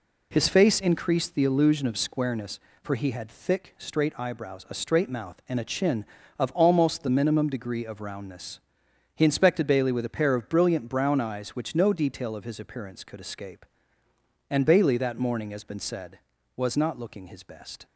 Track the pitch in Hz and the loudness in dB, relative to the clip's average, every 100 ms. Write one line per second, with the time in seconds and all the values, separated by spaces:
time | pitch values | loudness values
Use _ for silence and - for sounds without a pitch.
0 | _ _ _ 151 - 190 214 - 185 170 | _ _ _ 0 4 6 6 4 0 0
1 | - 170 - - 135 135 151 151 131 107 | 2 0 0 0 2 4 4 4 -2 -4
2 | - - 123 117 104 - _ _ - 120 | -6 -2 -2 -4 -8 -14 _ _ -6 -2
3 | 135 120 107 - - 185 - _ - 156 | -2 -4 -10 -10 -2 -2 -2 _ -6 -2
4 | 151 - 123 117 98 95 - - - 160 | -2 -4 -8 -8 -12 -12 -12 -12 0 2
5 | 190 123 95 - - 127 110 - 180 117 | 2 -6 -8 -14 -6 -6 -4 -2 0 -2
6 | - - - - 131 - 170 175 165 - | -6 -18 -20 -4 -4 4 4 6 2 0
7 | 127 131 151 156 151 131 120 117 110 104 | 0 2 4 2 0 -2 -4 -6 -6 -8
8 | 104 101 101 92 - - _ _ _ _ | -8 -8 -12 -12 -16 -16 _ _ _ _
9 | _ _ 156 - 185 - 143 135 131 123 | _ _ 2 6 4 4 2 2 2 0
10 | 117 - 151 127 - 160 180 165 117 131 | -4 0 2 2 2 2 4 2 -2 -2
11 | 139 143 113 104 104 - 117 160 202 175 | 2 0 -2 -6 -8 -10 -4 2 2 2
12 | 143 - 120 110 117 110 104 127 98 90 | -2 -2 -8 -6 -8 -10 -12 -12 -12 -14
13 | - 98 92 - 98 95 _ _ _ _ | -16 -14 -14 -12 -14 -14 _ _ _ _
14 | _ _ _ _ _ 139 135 185 175 120 | _ _ _ _ _ 0 6 6 6 2
15 | 123 117 127 117 104 104 - 101 - 104 | -2 -2 -2 -2 -4 -10 -10 -10 -8 -10
16 | 90 - _ _ _ - 127 143 160 123 | -12 -18 _ _ _ -4 -2 0 -2 -4
17 | 117 101 92 95 - 82 - - - | -12 -12 -16 -18 -18 -18 -18 -18 -20